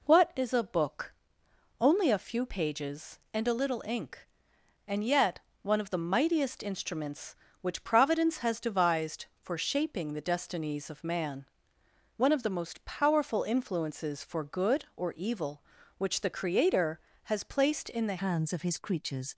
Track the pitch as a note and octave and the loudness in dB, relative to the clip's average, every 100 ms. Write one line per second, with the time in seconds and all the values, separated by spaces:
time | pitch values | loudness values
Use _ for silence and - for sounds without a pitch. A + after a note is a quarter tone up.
0 | - E4 F4 - B3+ B3 G3 E3+ D3+ - | 8 6 6 0 0 0 0 0 0 -2
1 | - _ _ _ _ _ _ _ B3 F#4+ | -12 _ _ _ _ _ _ _ 4 6
2 | F4 G3+ - A3+ B3+ G3 D3+ D3 C#3+ D3 | 4 2 0 -4 -2 -2 -2 -2 -6 -8
3 | - - _ G#3+ A3+ A#3 C4+ A#3+ - A#3+ | -12 -20 _ -4 -2 -2 -2 -2 -4 -4
4 | D#3 - - _ _ _ _ _ - G3+ | -6 -12 -20 _ _ _ _ _ -6 -2
5 | G#3+ C#4+ G3+ - _ _ G3 G#3+ G#3 F3 | 2 2 2 0 _ _ 0 0 0 -2
6 | E3+ G3+ D#4+ D#4+ C4+ - G#3 F#3+ - D#3+ | 2 2 2 2 0 -4 -6 -6 -6 -6
7 | D3 D3 - - _ _ F#3 - - A3+ | -6 -8 -14 -18 _ _ -6 -6 4 6
8 | C#4 D#4+ E4 - A#3 A3 A#3 G3 F3 E3 | 6 4 2 2 -2 0 -2 2 4 4
9 | D#3+ - - _ - E3 - C#4 D#4 - | -2 -8 -16 _ -6 -4 -2 0 -2 -2
10 | D3+ D3+ D#3+ F3 - F3 D#3 D3 - D3 | -4 -4 -2 -2 -2 -4 -2 -4 -8 -8
11 | E3 E3+ D3+ C#3 C#3 _ _ _ _ _ | -4 -2 -2 -6 -12 _ _ _ _ _
12 | _ - C4 D4 A3 F3+ E3 - - - | _ 0 2 4 2 -2 -4 -10 -14 0
13 | D4 D4+ - G#3+ - B3+ - F3 D#3 - | 4 4 2 -2 0 0 0 -2 -2 -4
14 | D#3 C#3+ - E3 D3 F3+ G3 C#4+ - - | -6 -6 -6 -6 -4 -2 0 0 -4 -6
15 | F3 - G3+ A3 C#3+ D3 _ _ - _ | -6 -4 -4 -2 -4 -6 _ _ -20 _
16 | G3 - F#3 - F#3 F#3+ F4 A#3+ D#3+ D#3+ | -4 -2 -4 -2 0 2 4 4 0 -2
17 | _ _ - G#3+ - - C#4 D4 - A#3 | _ _ -6 -4 -2 2 2 0 -6 -4
18 | A3 F3+ F#3+ E3 D#3+ E3+ F3+ - - E3 | -4 -2 0 0 0 -2 -2 -4 -2 -4
19 | - C3+ B2+ | -2 -6 -6